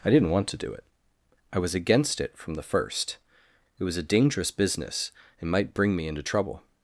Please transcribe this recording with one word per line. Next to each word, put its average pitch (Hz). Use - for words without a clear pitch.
I -
didn't 110
want 98
to -
do -
it; -
I 95
was 87
against 107
it -
from -
the 76
first. -
It -
was 87
a 87
dangerous 104
business, -
and 82
might 95
bring 101
me 80
into 73
trouble. -